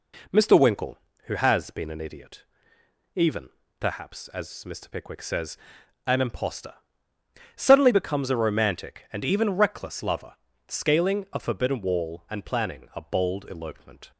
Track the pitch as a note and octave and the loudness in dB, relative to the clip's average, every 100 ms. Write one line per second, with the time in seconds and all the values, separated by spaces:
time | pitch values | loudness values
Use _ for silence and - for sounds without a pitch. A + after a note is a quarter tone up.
0 | _ - - G3+ G#3 F#3 C3+ G#2 C#2 A#1 | _ -20 2 2 8 8 8 4 -6 -10
1 | _ _ - F2 C3 G2+ D#2+ - D#2 D#2 | _ _ -8 0 2 2 0 -8 -8 -6
2 | D#2 D2+ - - _ _ _ _ _ _ | -8 -10 -18 -20 _ _ _ _ _ _
3 | _ - E3+ G2+ C2 _ _ _ G2 - | _ 0 0 0 -10 _ _ _ -4 -4
4 | D#2 - - F#2 E2+ - F#2 E2+ - F#2 | -14 -16 -10 -10 -10 -12 -12 -14 -10 -12
5 | - F2 - F2+ D#2+ - - - _ _ | -10 -14 -6 -6 -6 -12 -20 -20 _ _
6 | - B2+ B2+ - F#2+ - - - _ _ | -2 0 -2 -4 -6 -6 -16 -20 _ _
7 | _ _ _ - - - - C4+ C4+ G3+ | _ _ _ -20 -20 -4 6 8 8 4
8 | - C#3+ C3 B2 A2 G#2 G#2+ F2+ D2 - | 0 -4 0 2 2 2 0 0 -8 -16
9 | - G2+ B2+ G3+ G#3+ F#3 G#3 - E2 - | -10 -6 -2 0 0 2 0 0 -10 -6
10 | G#2 E2 - - _ _ _ - - D#3 | -4 -4 -6 -20 _ _ _ -4 0 2
11 | F3+ G3+ F#3+ C3+ - G2 B2+ C3 F#2+ F2+ | 2 -2 -4 -6 -4 -2 -2 -2 -2 -2
12 | D#2+ E2+ _ G#2 - A#2 G#2 C2+ B1+ - | -2 -8 _ -10 -4 -4 -4 -6 -12 -14
13 | - F#2 F2+ F#2+ - F2 D#2+ - - C2 | -4 0 0 -2 -8 -10 -10 -10 -20 -20
14 | - | -20